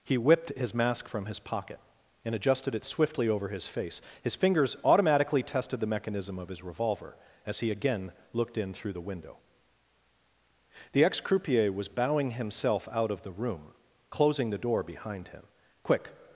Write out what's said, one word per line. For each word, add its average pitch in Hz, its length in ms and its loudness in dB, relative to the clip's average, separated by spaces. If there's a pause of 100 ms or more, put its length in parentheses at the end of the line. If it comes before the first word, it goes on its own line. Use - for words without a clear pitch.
He 131 140 0
whipped 156 320 4
his - 240 -4
mask 120 340 0
from 101 180 -6
his 107 140 -8
pocket, - 400 -8 (440)
and 113 120 -2
adjusted 127 400 0
it 104 100 -4
swiftly 135 420 0
over 101 220 0
his 98 180 -6
face. - 340 -6 (200)
His - 140 -2
fingers 170 480 2
automatically 147 600 4
tested - 360 -2
the 113 80 0
mechanism 101 500 -4
of 90 120 -8
his 92 140 -10
revolver, 92 540 -4 (280)
as 104 140 -6
he 113 120 0
again 104 400 -2 (220)
looked 117 240 -2
in 95 160 -2
through 98 200 -6
the 87 80 -6
window. 85 360 -10 (1600)
The 139 100 6
ex - 160 4
croupier 123 520 4
was 98 160 -4
bowing 139 440 0
himself 113 600 -2
out 113 200 0
of 98 120 -4
the 98 80 -8
room, 90 420 -6 (360)
closing 147 400 2
the 101 80 -2
door 110 260 0
behind 90 460 -10
him. - 160 -18 (380)
Quick - 260 2 (260)